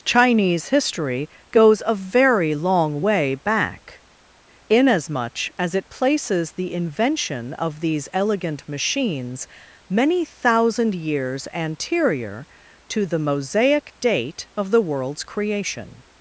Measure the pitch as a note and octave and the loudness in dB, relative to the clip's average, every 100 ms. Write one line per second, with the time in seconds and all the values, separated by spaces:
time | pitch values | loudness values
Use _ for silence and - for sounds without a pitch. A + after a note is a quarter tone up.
0 | - B3 B3 A3+ F#3+ E3+ - C#4+ - - | 4 4 6 4 4 0 2 0 0 -4
1 | C#3+ B2 D3+ - _ A#3+ A3+ G#3+ - G#3 | -4 -4 -6 -12 _ 6 6 6 0 -4
2 | F#3+ B3 C4+ A3+ D#3+ D3+ F3 F#3 D#3 D3 | 0 2 4 4 2 0 0 2 0 0
3 | G3 G3+ C#3 C3+ - A3 A2 G2+ - - | 0 2 0 -2 -2 0 -2 -6 -20 -20
4 | _ _ _ _ _ - _ A3+ C4+ F#3+ | _ _ _ _ _ -20 _ 4 6 2
5 | D3 C#3+ A#2 - - - F3+ F#3+ - - | 0 -4 -4 -6 -8 -4 -2 -2 -6 -2
6 | C4 D4+ - F#3 E3 - F#3 F3 E3+ D3 | 0 0 0 -2 -2 -6 -6 -4 -4 0
7 | B3 D#4 - C3 A#2+ - D#3+ D3+ E3 D#3 | 0 0 -4 -6 -8 -4 -6 -2 -2 -2
8 | - F#3 G#3 G3+ E3+ D3 - C#3+ - C#4 | -2 -2 0 -2 -4 -6 -8 -6 -4 -2
9 | B3 C#3 B2 B2 - - - - _ F#3+ | -2 -4 -6 -10 -14 -18 -20 -20 _ 0
10 | C#4+ F4+ D#4+ - B3 A3+ A#3 A3 A3+ F#3 | 2 0 -2 -2 2 2 2 0 -2 -2
11 | D#3 D3 B2+ C3+ - E3+ D#3+ D#3 - E4+ | -2 -2 -2 -6 -8 -6 -6 -6 -4 0
12 | D4 C#3+ G#2+ G#2 D3+ - - - _ G#3+ | 0 0 -4 -10 -14 -20 -20 -20 _ -4
13 | F#3+ E3 D3 C#3+ C3+ G3+ C4 D4 - _ | -2 0 0 -2 -2 2 2 2 -2 _
14 | B3 F3 A#2+ - - - F#3+ A#3 F3+ C#3 | 0 0 -2 -10 -10 -8 2 2 2 -2
15 | B2+ D3 - - G#3 G#3 - - - - | -4 -6 -8 -6 -4 -4 -4 -8 -12 -18
16 | - _ | -20 _